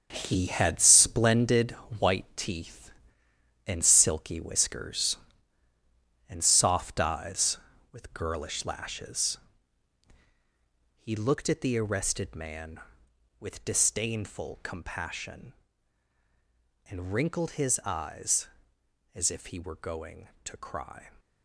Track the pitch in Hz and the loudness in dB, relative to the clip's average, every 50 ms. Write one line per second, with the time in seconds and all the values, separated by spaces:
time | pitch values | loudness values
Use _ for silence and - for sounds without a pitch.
0 | _ _ - - - - - 92 92 87 - - 104 85 - - - - - - | _ _ -10 -10 -4 -2 0 0 0 -2 0 2 2 2 2 6 8 10 10 10
1 | - - - 113 113 113 113 117 120 117 123 117 117 123 - - - - 117 104 | 10 6 4 4 4 6 6 6 4 4 4 4 4 2 -4 -14 -12 -12 -2 2
2 | 101 92 98 101 - - - - - - 90 82 85 - - - - - - - | 4 4 4 2 -2 -10 -10 -8 -6 -6 -6 -8 -10 -12 -16 -20 -20 -20 -20 -20
3 | - - _ _ _ _ _ _ _ _ _ _ _ - 92 85 85 - - - | -20 -20 _ _ _ _ _ _ _ _ _ _ _ -6 -4 2 6 8 8 8
4 | - - 80 80 _ - 85 82 - - - - - - - - - - - - | 8 6 4 -2 _ -8 -10 -8 -8 -2 0 0 0 0 -2 -10 -10 -8 -4 -2
5 | - - - - - _ _ _ _ _ _ _ _ _ _ _ _ _ _ _ | -2 -2 -2 -4 -8 _ _ _ _ _ _ _ _ _ _ _ _ _ _ _
6 | _ _ _ _ _ - - 85 - - - - - 95 90 - - - - - | _ _ _ _ _ -14 -8 0 2 4 6 6 6 4 2 2 -2 -4 -2 0
7 | 82 78 82 - - 87 95 - - - - - - - _ - _ _ - 120 | 0 0 0 -4 -6 -8 -2 0 0 0 0 -4 -10 -20 _ -20 _ _ -20 -18
8 | - - - - 85 82 82 80 76 82 - - - 95 - - - - - - | -18 -16 -10 -6 -4 -4 -4 -4 -6 -6 -8 -6 -6 -6 -8 -8 -8 -10 -10 -10
9 | - - - - - - - - - _ _ _ _ _ _ _ _ _ _ _ | -12 -8 -4 -2 -2 -2 -2 -6 -14 _ _ _ _ _ _ _ _ _ _ _
10 | _ _ - _ _ _ _ _ _ _ _ _ _ _ _ _ _ _ _ _ | _ _ -20 _ _ _ _ _ _ _ _ _ _ _ _ _ _ _ _ _
11 | _ 113 110 107 107 127 147 - - - 156 - - 131 120 113 110 101 101 98 | _ -6 -4 -2 0 0 0 0 0 -2 -2 -2 -2 -2 0 0 0 -2 -2 -2
12 | - - - - 98 - - - 80 80 78 80 80 80 80 - - - _ _ | 0 -2 -2 -2 -4 -8 -8 -10 -10 -10 -10 -10 -10 -12 -14 -16 -18 -20 _ _
13 | _ _ _ _ _ _ _ _ 107 95 - - - - 104 - - - - 104 | _ _ _ _ _ _ _ _ -12 -12 -12 -8 -8 -2 0 2 2 2 2 -2
14 | 113 117 113 110 101 - - - 80 - 78 - _ - - 90 - - - - | -4 -2 -4 -6 -6 -8 -10 -10 -10 -10 -12 -10 _ -10 -10 -8 -10 -10 -8 -8
15 | 85 - - - - - - - - 123 - _ _ _ _ _ _ _ _ _ | -8 -8 -8 -10 -10 -12 -12 -16 -18 -20 -20 _ _ _ _ _ _ _ _ _
16 | _ _ _ _ _ _ _ _ _ _ _ _ _ _ _ _ _ - 101 90 | _ _ _ _ _ _ _ _ _ _ _ _ _ _ _ _ _ -12 -10 -10
17 | 90 92 98 110 151 170 - 175 170 160 - - 143 127 - - - 101 87 80 | -6 -2 -2 0 0 0 -2 -4 -4 -4 -2 -4 0 0 0 0 0 -4 -4 -4
18 | 76 - - - 95 - - - - - - - _ _ _ _ _ _ _ _ | -6 -8 -12 -10 -2 0 0 0 0 -6 -18 -20 _ _ _ _ _ _ _ _
19 | _ _ _ 101 87 - 87 - - - - 90 85 90 78 - - 87 82 80 | _ _ _ -4 -4 -2 -4 -4 -10 -12 -10 -10 -10 -10 -12 -10 -10 -10 -8 -8
20 | 80 82 82 82 90 - _ _ _ - - - - - - 78 64 - - - | -10 -14 -16 -18 -20 -20 _ _ _ -18 -16 -14 -14 -10 -10 -10 -10 -10 -16 -18
21 | - - - - _ _ _ _ | -20 -20 -20 -20 _ _ _ _